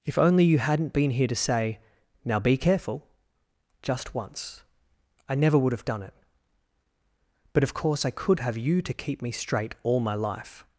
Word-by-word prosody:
If 145 - -6
only 175 +2 +7
you 165 -2 +6
hadn't 150 +3 0
been 145 -1 +2
here 130 +1 +2
to 120 - -3
say, 110 -1 0 0.4
'Now 110 -3 0
be 125 +5 +3
careful,' 180 +6 0 0.8
just - - -4
once, - - -8 0.6
I 135 - -2
never 150 +1 +5
would 130 -2 +2
have 115 - -6
done 110 - -3
it; 95 - -15 1.4
but 150 - +5
of - - -1
course 150 -3 -1
I - - +1
could 190 +8 +1
have 120 -2 -3
you 160 +10 +1
to - - -6
keep 140 -4 -7
me 120 -1 -5
straight 110 -1 -3
all 125 +2 +2
my 110 -3 -2
life. 105 -2 -6
130 Hz, 185 wpm, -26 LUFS, 115-150 Hz, 1.4 s, only